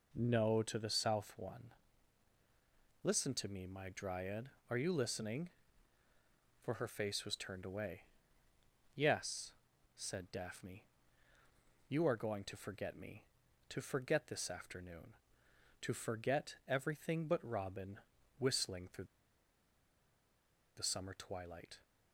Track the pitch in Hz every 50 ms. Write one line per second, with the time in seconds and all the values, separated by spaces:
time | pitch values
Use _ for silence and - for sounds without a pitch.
0 | _ _ - - 117 120 120 113 110 110 113 110 107 - - 110 107 110 - -
1 | - 117 107 104 98 - - - 95 92 - 120 117 117 - - _ - _ _
2 | _ _ _ _ _ _ _ _ _ _ _ _ _ _ _ - _ _ _ _
3 | - - 143 - - 143 123 - - 101 101 95 92 92 95 95 95 95 95 -
4 | 101 95 92 90 92 95 101 110 123 139 - - _ - 120 120 135 180 185 143
5 | 120 - - - 110 104 113 143 175 175 - _ _ _ _ - - _ _ _
6 | _ _ _ _ _ _ _ _ _ _ _ _ - - 117 - 120 110 - -
7 | 107 101 - - - 104 - - - - 98 92 92 95 92 104 107 95 82 104
8 | - - - - _ _ _ - _ _ _ _ _ - _ _ _ - - 131
9 | 143 151 120 - - - - - - - - - _ _ _ _ _ _ _ -
10 | - - - 98 90 - - 98 90 90 - - - 92 92 98 - - _ _
11 | _ _ _ - - - - - - - _ - _ - - _ - _ 131 151
12 | 170 147 120 107 - 107 107 101 98 - - - - 107 98 - 101 92 - 92
13 | 92 98 101 104 - - _ _ _ _ _ _ _ _ - 143 - - - 135
14 | 127 - 156 147 - - 113 - - - 90 87 - - - 92 90 90 85 82
15 | - 110 110 - _ _ - _ _ - - - - - - _ - - 120 -
16 | - - 113 110 113 123 135 147 - - - - _ - 131 135 - 160 156 -
17 | - - 165 165 165 147 170 165 - 120 117 101 95 95 95 98 95 98 101 -
18 | - _ _ _ - - _ - 123 131 - - - - 95 90 90 - - -
19 | 95 - _ _ _ _ _ _ _ _ _ _ _ _ _ _ _ _ _ _
20 | _ _ _ _ _ _ _ _ _ _ _ _ _ _ _ - - - - 101
21 | 95 95 95 - - - 98 90 90 87 85 85 - - - - - _ _ _
22 | _ _